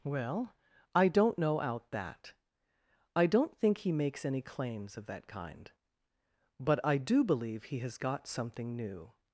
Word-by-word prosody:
"Well, 145 - -3 0.4
I 185 +2 +8
don't 205 +5 +5
know 155 -2 +1
out 120 -1 -5
that. - - -8 0.8
I 170 +1 +6
don't 240 - +3
think 210 -2 +3
he 200 -4 -1
makes 145 -1 -2
any 135 -2 -1
claims 115 -7 -8
of 110 - -11
that - - -10
kind. - - -12 0.9
But 150 +3 +3
I 145 -1 +4
do 240 - +4
believe 115 - -1
he 135 -4 -6
has 120 -1 -7
got 130 +2 -4
something 120 0 -6
new." 95 -8 -9
140 Hz, 160 wpm, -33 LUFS, 120-175 Hz, 0.9 s, I